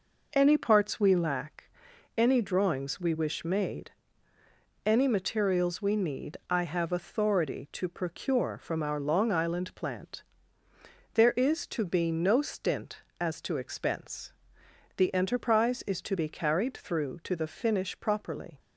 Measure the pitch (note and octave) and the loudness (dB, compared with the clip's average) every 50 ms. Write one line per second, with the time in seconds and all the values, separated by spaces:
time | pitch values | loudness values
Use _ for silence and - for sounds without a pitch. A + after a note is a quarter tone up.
0 | _ _ _ _ _ _ - C4+ C#4 C#4+ D4+ D4 - - G#3+ G#3 G#3 - - - | _ _ _ _ _ _ 0 4 4 6 4 4 4 4 4 4 4 0 -2 2
1 | G#3+ G3 F#3 F3+ E3+ D#3+ C#3 B2+ C#3 D3 _ - - _ _ - - - - - | 4 4 4 4 2 0 -2 -4 -6 -8 _ -20 -20 _ _ -20 -20 -20 -20 -20
2 | _ _ _ - A#3 B3 C4+ B3 G3+ - F#3 F#3 G3+ F#3+ D3 C3 C#3 C#3+ - - | _ _ _ 0 2 4 4 2 2 2 0 2 2 2 0 0 -4 -6 -6 -2
3 | F3+ E3+ D#3+ D#3 D#3+ D3+ - - - E3 F#3 G#3 G3 C3 A#2 D3 - - _ _ | -2 0 0 0 -2 -2 -4 -6 -4 -2 0 0 0 -2 -4 -8 -10 -14 _ _
4 | _ _ _ _ _ _ _ _ _ _ _ _ _ _ _ _ _ A3 A3 A#3+ | _ _ _ _ _ _ _ _ _ _ _ _ _ _ _ _ _ 2 2 4
5 | C#4 C4+ A#3 F#3+ - - - A3 G#3 G3 F#3 F3+ F3+ F3 E3+ - G3+ G3+ G#3+ G#3+ | 4 4 2 0 0 -2 -2 0 2 2 2 2 2 0 -2 -2 -2 0 0 2
6 | F#3+ D#3+ C#3 C3 C3+ D#3 E3 - _ - F3+ F3 F3 D3 D#3 F3+ E3+ E3 F3+ F3 | 0 -2 -2 -4 -6 -8 -10 -12 _ -2 0 0 0 -2 -2 -2 -2 0 -2 -4
7 | - - - - G#3 G#3+ G#3 F#3 D#3+ C#3+ - - B2+ - - - F#3+ F3+ _ - | -4 -6 -4 -2 0 2 2 2 0 0 -4 -8 -10 -12 -8 -6 -6 -6 _ -4
8 | F#3 E3+ _ - - - C4+ B3 E3 A2+ G2+ - - - E3 D#3+ D#3 D3 D3+ D3 | -6 -6 _ -6 -2 0 2 2 2 0 -2 -6 -6 -4 -2 -2 -2 -2 -2 -2
9 | C#3 D3 D#3 F#3 A3+ A#3+ F#3+ E3 E3 E3+ E3+ F3 F3+ - _ - - C#3+ B2 G#2 | 0 2 2 2 2 2 2 0 0 0 -2 -4 -4 -6 _ -6 -6 -6 -6 -6
10 | - _ - - - _ _ _ _ _ _ _ _ _ _ - - - - - | -10 _ -16 -20 -20 _ _ _ _ _ _ _ _ _ _ -20 -20 -20 -20 -20
11 | - _ _ - A3+ A#3+ - B3 B3+ C#4 D#4 - - _ - - G#3 E3+ - E3+ | -20 _ _ 6 6 6 6 4 2 2 2 -2 -4 _ -4 -4 -2 0 0 0
12 | E3 E3 E3 D#3+ E3+ F#3 A3 C#4+ C#4+ - - - - F#3 D3+ A2 A2 - - - | 2 2 0 0 2 2 2 2 0 -2 -10 -2 -2 -2 -2 -2 -6 -10 -16 -18
13 | _ _ _ _ F3 E3 D#3+ - - - E3+ C3+ B2 - - - - C#3+ A2+ - | _ _ _ _ -4 -4 -4 -4 -6 -4 -4 -4 -4 -6 -10 -4 -2 -2 -2 -2
14 | - - - - - - _ _ _ - - - - - - - _ _ _ - | -6 -14 -14 -14 -14 -16 _ _ _ -20 -20 -20 -20 -20 -20 -20 _ _ _ 0
15 | F#3 - - F#3 F#3 F#3+ A#3+ B3 - - A3+ G#3+ A3+ A#3+ B3+ - - - F#3+ - | 0 2 2 0 0 0 -2 -4 0 2 2 2 2 0 -2 -4 -4 -6 -6 -6
16 | - - G3+ F3 D#3 D3+ - - F3 D3+ D#3 F3 A3+ C4 - - - - F3 D#3+ | -4 -4 -2 -2 -2 -4 -4 -4 -2 0 0 0 0 -2 -6 -10 -8 -4 -2 -2
17 | D3 C3+ C#3 D#3+ _ - F3+ D#3+ D#3+ D#3 - - - A3+ A3 F#3+ F#3+ - - _ | -2 -4 -6 -10 _ -6 -4 -4 -4 -6 -6 -4 -2 0 0 0 -2 -4 -10 _
18 | - A3 G#3 G#3+ - - D3+ A2+ - - D3 - _ _ _ | -2 -2 -2 -2 -4 -8 -10 -8 -10 -14 -16 -20 _ _ _